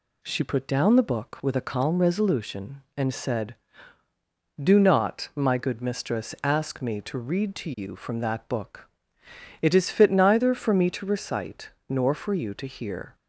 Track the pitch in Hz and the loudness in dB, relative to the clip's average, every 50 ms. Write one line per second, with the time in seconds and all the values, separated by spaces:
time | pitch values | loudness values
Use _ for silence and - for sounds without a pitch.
0 | _ _ _ _ _ - - - 147 - - 131 - - 139 135 151 202 240 254 | _ _ _ _ _ -8 -4 -4 -2 0 -2 -2 -2 0 0 2 4 6 4 4
1 | 233 - 127 110 104 _ - - - 139 127 131 - - - 127 131 151 175 180 | 4 2 -2 -4 -4 _ -14 -4 -4 -2 -2 -2 -4 -2 -2 0 0 2 2 2
2 | 180 175 175 196 214 202 160 117 101 - - 101 98 120 139 139 _ _ _ - | 2 2 2 2 0 2 2 0 -2 -6 -10 -10 -10 -10 -12 -16 _ _ _ -2
3 | 135 131 123 - - 143 123 113 110 110 117 _ _ _ _ - - - _ _ | -2 -2 -2 -4 -4 -2 -2 -2 -4 -6 -10 _ _ _ _ -20 -20 -20 _ _
4 | _ _ _ _ _ _ _ _ _ _ _ - 139 165 196 208 196 196 156 117 | _ _ _ _ _ _ _ _ _ _ _ -2 4 6 6 6 8 6 6 4
5 | 107 95 - - - - _ 147 139 131 127 123 - 135 117 110 123 127 120 - | 2 -2 -6 -10 -16 -10 _ 0 2 2 2 2 0 -4 -4 -2 -4 -4 -4 -6
6 | - - 120 113 110 - - - - 143 147 156 151 - - - 135 120 107 104 | -6 -4 -4 -4 -4 -8 -12 -6 -2 0 0 0 -2 -4 -8 -6 -4 -4 -4 -4
7 | - - - 127 117 123 170 196 214 202 196 - - 113 80 - 98 98 98 - | -6 -6 -8 -8 -4 -2 -2 -2 -2 -4 -6 -8 -8 -8 -8 -6 -8 -8 -8 -10
8 | - - 117 117 117 113 113 113 _ _ 131 110 98 _ - - - _ _ _ | -8 -6 -4 -2 -2 -2 -2 -4 _ _ -4 -4 -4 _ -16 -20 -20 _ _ _
9 | _ _ _ _ _ - - - - - - - - 156 151 185 180 - - - | _ _ _ _ _ -20 -20 -20 -20 -20 -8 0 0 4 4 4 2 2 4 6
10 | 214 - 196 190 185 196 214 226 247 254 254 - - 233 202 185 180 180 - - | 6 6 8 4 6 6 4 4 2 0 0 0 0 2 2 4 2 2 0 -4
11 | 202 190 208 196 - - 131 107 92 - - - - - _ _ _ _ 135 131 | -4 -4 -4 -4 -4 -6 -6 -6 -6 -8 -12 -16 -20 -20 _ _ _ _ -2 0
12 | 127 131 147 - - 208 202 180 123 104 101 - 139 131 - - 123 101 92 85 | 2 0 0 0 -2 -2 -2 -2 -2 -4 -6 -8 -10 -12 -8 -8 -6 -6 -6 -6
13 | - - _ _ _ | -8 -12 _ _ _